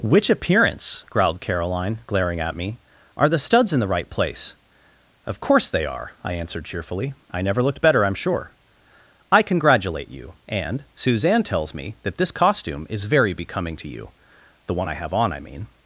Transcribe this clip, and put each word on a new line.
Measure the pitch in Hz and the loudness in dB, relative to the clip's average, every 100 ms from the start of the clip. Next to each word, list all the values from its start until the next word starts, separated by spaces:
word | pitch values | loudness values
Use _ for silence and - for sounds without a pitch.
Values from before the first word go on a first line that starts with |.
"Which | 107 175 - | 6 4 4
appearance?" | 202 - 196 98 - - - - | 0 4 4 4 0 -4 -4 -2
growled | 110 92 85 | 2 2 0
Caroline, | - 90 87 90 92 110 - | -4 -2 -2 -2 -4 -6 -2
glaring | 101 90 85 | 0 0 -2
at | 80 | -4
me. | 85 92 120 _ _ _ | -4 -8 -8 _ _ _
"Are | - 147 | 0 2
the | 151 | 2
studs | - 233 226 | 2 2 4
in | 135 | 2
the | 98 | 2
right | 87 - | -2 -2
place?" | - 82 - - - _ _ _ _ _ _ - | -2 -2 -2 -6 -8 _ _ _ _ _ _ -10
"Of | - | -8
course | - 277 - | 2 2 4
they | 85 | -2
are," | 73 62 55 - | -2 -6 -10 -8
I | - | -6
answered | 87 82 85 | -4 -4 -6
cheerfully. | 80 87 - 90 135 135 _ | -6 -8 -6 -6 -6 -8 _
"I | 90 | -4
never | 95 104 | 0 0
looked | 127 139 | 0 2
better, | 160 131 | 4 4
I'm | 101 | 2
sure. | 98 185 170 - _ _ _ _ _ _ _ _ | 0 -2 -2 -6 _ _ _ _ _ _ _ _
I | 202 | 4
congratulate | 214 180 151 123 92 78 67 | 4 2 6 4 2 -6 -10
you. | 65 60 - - | -14 -16 -18 -6
And | 104 78 135 - | -6 -4 -6 -8
Suzanne | - 131 117 151 233 | -2 0 2 4 2
tells | - 90 78 | 2 -2 -2
me | 73 76 113 | -8 -12 -8
that | 101 - | -8 -2
this | 180 | -2
costume | - 180 202 - 71 78 | 2 2 2 -6 -8 -6
is | 107 | -6
very | 101 143 110 | 0 2 2
becoming | 85 85 101 85 | 0 -6 -6 -6
to | 80 76 | -8 -10
you. | 57 53 _ _ _ _ _ | -12 -14 _ _ _ _ _
The | - | -6
one | 87 90 | -4 -4
I | |
have | 76 82 | -6 -4
on, | 95 113 | 0 0
I | 73 | -2
mean. | 67 71 110 _ | -10 -12 -14 _